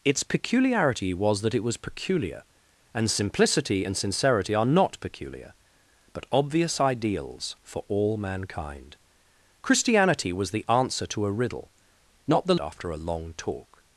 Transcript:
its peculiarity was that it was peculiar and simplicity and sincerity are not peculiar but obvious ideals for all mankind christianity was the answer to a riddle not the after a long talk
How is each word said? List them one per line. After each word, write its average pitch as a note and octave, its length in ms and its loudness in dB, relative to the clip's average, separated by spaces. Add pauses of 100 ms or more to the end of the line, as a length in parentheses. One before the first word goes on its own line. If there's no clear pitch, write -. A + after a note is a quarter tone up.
its C#3+ 200 2
peculiarity F#3 880 2
was G2+ 280 2
that A2 120 0
it A2 100 0
was A#2 140 -2
peculiar - 680 -4 (500)
and A2+ 160 0
simplicity G#2+ 760 2
and G2 140 -4
sincerity G#2 580 0
are A2 100 4
not E3 360 2
peculiar - 540 -12 (580)
but - 180 -8
obvious D3 480 2
ideals G#2 840 -2
for - 260 -10
all G#2 280 2
mankind F2+ 800 -8 (680)
christianity G3+ 680 2
was F#2 200 -2
the G#2+ 180 -4
answer A#2 380 2
to G#2 180 -2
a G2+ 60 0
riddle A2+ 380 -4 (600)
not D#3+ 180 2
the F#3 120 4
after - 320 -6
a D#2 60 -6
long E2 400 -6
talk - 460 -8 (140)